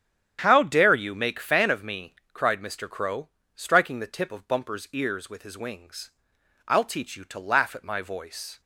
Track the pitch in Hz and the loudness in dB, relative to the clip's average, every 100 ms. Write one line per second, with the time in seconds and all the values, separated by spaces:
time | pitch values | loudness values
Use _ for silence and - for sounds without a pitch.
0 | _ _ _ - 196 269 196 151 202 139 | _ _ _ 0 6 6 6 6 6 6
1 | 101 98 117 - - 156 214 113 107 98 | 0 -2 -4 -4 0 2 2 -2 -4 -12
2 | 87 _ _ - 123 104 101 - 101 - | -12 _ _ 0 0 0 -6 -10 -12 -4
3 | 98 107 156 _ _ - - 170 - 123 | -4 -4 -8 _ _ -16 4 4 4 -6
4 | 107 - 185 104 _ 127 123 104 - 139 | -8 -6 -8 -8 _ -2 -2 -10 -8 -4
5 | 131 95 - 101 104 95 120 92 87 - | -4 -4 -10 -16 -14 -12 -10 -12 -16 -16
6 | - _ _ _ _ _ - 175 226 156 | -18 _ _ _ _ _ 0 0 0 -8
7 | 117 98 92 101 95 131 131 - - 101 | -8 -12 -12 -12 2 2 2 -6 -6 -6
8 | 92 92 82 - - - | -6 -10 -10 -14 -14 -16